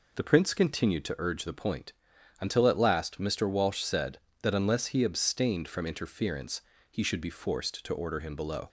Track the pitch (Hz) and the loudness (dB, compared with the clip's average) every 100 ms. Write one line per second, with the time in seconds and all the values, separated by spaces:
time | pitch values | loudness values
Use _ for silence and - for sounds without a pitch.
0 | _ - - 151 190 - 175 - 110 82 | _ -8 4 6 6 2 0 2 0 0
1 | - - 87 78 82 76 104 76 - _ | -2 -4 -2 -2 -6 -4 -4 -4 -8 _
2 | _ _ - _ 98 120 120 82 113 85 | _ _ -20 _ 0 6 6 6 4 4
3 | - - 98 - 101 98 98 - - 85 | 0 -4 -2 0 0 2 2 0 -2 -2
4 | 69 67 _ _ 113 98 98 117 - 131 | -2 -8 _ _ 0 2 2 0 0 2
5 | 117 82 - - 127 92 80 - 82 78 | 0 2 -2 2 0 0 -4 -4 -4 -4
6 | 82 - 107 73 - - _ _ _ - | -10 -2 -2 -2 -6 -8 _ _ _ -4
7 | 107 90 85 - - 67 - - - - | -2 -2 -4 -4 -2 -2 -4 -8 -6 -4
8 | 82 78 76 76 78 78 - | -2 -4 -6 -6 -4 -4 -6